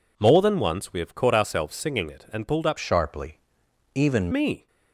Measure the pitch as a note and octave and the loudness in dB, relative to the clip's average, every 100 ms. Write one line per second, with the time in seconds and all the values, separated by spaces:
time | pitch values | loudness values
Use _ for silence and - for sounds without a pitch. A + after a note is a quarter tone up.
0 | _ _ G#2+ E3 G#3 G3 G2 F2 - F2+ | _ _ 6 6 4 2 0 -2 -6 -8
1 | E2 - B2+ A2+ G#2 F2 D#2 - D#3+ B2+ | -8 0 2 2 0 -2 -6 -6 -6 -4
2 | D#2+ D2 - A2 A2 D3+ D#3+ D3 - F2+ | -6 -12 -12 -12 -4 -4 -4 -6 -2 0
3 | D#2 D2 C#2+ - _ _ _ _ _ C3+ | -2 -8 -12 -14 _ _ _ _ _ -2
4 | D3 B2 F2 C4+ D4 - _ _ _ | 0 0 0 -2 -2 -4 _ _ _